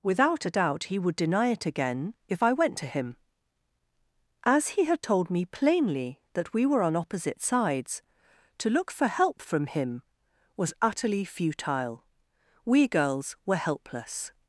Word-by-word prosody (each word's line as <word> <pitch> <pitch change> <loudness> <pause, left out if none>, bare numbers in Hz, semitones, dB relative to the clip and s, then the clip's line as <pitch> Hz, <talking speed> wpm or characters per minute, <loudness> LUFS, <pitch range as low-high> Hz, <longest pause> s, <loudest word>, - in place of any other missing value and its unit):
Without 270 - +3
a 180 - -1
doubt 170 -6 +1
he 195 - -3
would 180 -4 0
deny 180 +8 +2
it 235 -6 -1
again 145 - -2
if 195 -1 -2
I 235 +1 +6
went 320 +3 +2
to 155 - -5
him. 125 -2 -5 1.3
As 270 +5 +5
he 390 -3 +2
had 330 -1 +1
told 185 -5 +1
me 175 0 0
plainly 185 - +1
that 175 -1 -4
we 235 +4 +3
were 275 -6 +4
on 165 -1 +2
opposite 170 +1 -4
sides, 215 - 0 0.6
to 225 - 0
look 330 +11 +1
for - - +1
help 370 -1 +1
from 150 -3 -1
him 130 -4 -4 0.5
was 175 -4 -1
utterly 215 -3 +1
futile. 145 -9 -3 0.6
We 270 +4 +6
girls 140 - 0
were 195 0 +2
helpless. 135 - -5
180 Hz, 155 wpm, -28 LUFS, 145-240 Hz, 1.3 s, I